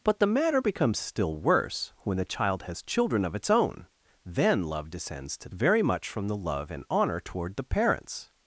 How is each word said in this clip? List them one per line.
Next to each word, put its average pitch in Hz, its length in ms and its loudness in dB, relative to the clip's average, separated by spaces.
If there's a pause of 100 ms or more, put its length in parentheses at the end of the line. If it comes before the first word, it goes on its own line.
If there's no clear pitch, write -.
But 214 160 4
the 202 80 6
matter 269 360 4
becomes 139 340 2
still 82 380 -2
worse - 640 0
when 95 180 -2
the 92 80 0
child 98 380 -2
has - 180 -8
children 156 420 0
of 85 120 -2
its - 160 -2
own; 208 340 2 (400)
then 123 380 2
love 78 260 -4
descends 73 480 -8
to - 140 -14
very 165 320 2
much 95 240 0
from 101 220 -4
the 104 80 -2
love 78 340 -4
and 69 180 -8
honor 156 300 0
toward 90 380 -6
the 127 80 -6
parents. - 640 -2 (160)